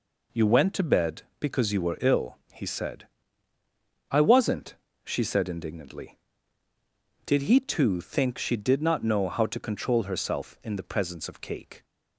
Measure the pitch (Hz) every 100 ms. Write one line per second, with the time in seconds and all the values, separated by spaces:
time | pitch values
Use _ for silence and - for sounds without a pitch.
0 | _ _ _ 117 107 120 185 - 165 98
1 | 82 78 _ _ 143 - 107 101 85 82
2 | 127 117 64 - _ - 95 - 78 57
3 | - _ _ _ _ _ _ _ _ _
4 | _ 143 156 254 196 82 - - _ _
5 | - - 110 - 90 85 82 80 71 73
6 | 67 _ _ _ _ _ _ _ _ _
7 | _ _ - 143 143 254 - - 123 90
8 | - - 131 - - 113 104 139 160 156
9 | 113 104 92 104 110 - - 104 - 120
10 | 98 92 - 76 - - 113 101 - 113
11 | 90 87 - - - 80 - - _ _
12 | _